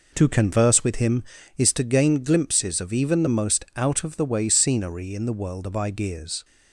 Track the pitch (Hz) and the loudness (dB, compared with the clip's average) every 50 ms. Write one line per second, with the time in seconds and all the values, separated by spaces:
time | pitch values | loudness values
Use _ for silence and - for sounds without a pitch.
0 | _ _ _ - 156 139 - 123 110 98 - 113 117 120 117 - - 123 113 - | _ _ _ 4 4 4 6 2 2 4 4 4 4 4 4 2 0 -2 0 0
1 | 120 113 120 123 117 - - - - - _ - 127 - - - 127 117 127 135 | 0 0 0 0 -4 -8 -20 -20 -20 -16 _ 0 0 0 0 -2 -2 2 2 4
2 | 143 151 151 139 127 139 160 170 143 - - - - 95 82 - 95 90 110 123 | 4 4 2 0 2 2 2 2 2 0 -2 -2 -2 -2 -6 -6 -6 -2 -2 -2
3 | 139 143 170 170 165 143 120 110 104 104 - - - _ _ 120 123 139 143 - | 0 0 2 2 2 2 2 0 0 0 -2 -2 -4 _ _ -2 -2 0 0 -2
4 | - 156 156 - 156 135 117 107 110 110 - - - 143 131 113 98 87 85 90 | -4 -6 -4 -4 -2 0 0 0 0 2 2 2 2 2 2 0 0 -4 -6 -8
5 | 92 95 101 101 110 120 113 101 101 90 90 95 95 98 95 107 104 104 98 101 | -8 -8 -6 -4 -4 -4 -4 -4 -6 -6 -6 -8 -8 -6 -4 -4 -4 -4 -4 -4
6 | 104 98 87 80 78 82 - - - _ _ _ _ _ | -4 -4 -6 -8 -8 -8 -10 -10 -10 _ _ _ _ _